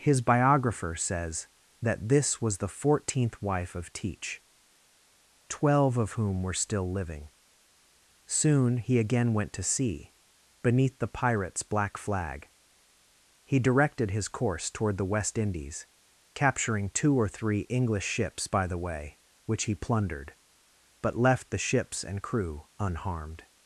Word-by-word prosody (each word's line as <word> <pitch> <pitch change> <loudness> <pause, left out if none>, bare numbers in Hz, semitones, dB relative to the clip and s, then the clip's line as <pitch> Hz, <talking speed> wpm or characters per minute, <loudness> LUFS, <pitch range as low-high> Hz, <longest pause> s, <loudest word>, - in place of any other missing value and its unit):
His 140 -4 +4
biographer 120 - +4
says 85 -2 -2 0.3
that 105 +7 -2
this 140 -1 +4
was 110 -4 0
the 100 - -4
fourteenth 125 - 0
wife 95 -3 -3
of 85 -1 -10
Teach, - - -7 1.0
twelve 140 -4 +3
of 105 -4 0
whom 100 -4 -2
were 95 0 -3
still 95 0 0
living. 85 -5 -7 1.0
Soon 135 -5 +4
he 120 +1 +2
again 120 +1 +2
went 105 -1 -1
to 95 - -6
sea, 120 +1 0 0.5
beneath 130 +2 +3
the 115 - -2
pirate's 110 -7 -1
black 105 -1 -2
flag. 85 -9 -5 1.0
He 135 - +2
directed 130 -3 +3
his 105 -3 -2
course - - -2
toward 105 -3 -2
the 100 0 -2
West 105 -2 0
Indies, 85 -8 -4 0.5
capturing 100 -3 +1
two 145 +3 +3
or 115 -4 +3
three 105 0 -2
English 115 -3 0
ships - - -2
by 95 - +1
the 90 0 -5
way, 80 -4 -8 0.3
which 110 -1 0
he 105 - -1
plundered, 100 - -3 0.7
but - - -2
left 125 +2 +3
the - - -1
ships - - 0
and 100 +2 -7
crew 85 -11 -4
unharmed. 85 -4 -6
105 Hz, 140 wpm, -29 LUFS, 90-125 Hz, 1.0 s, His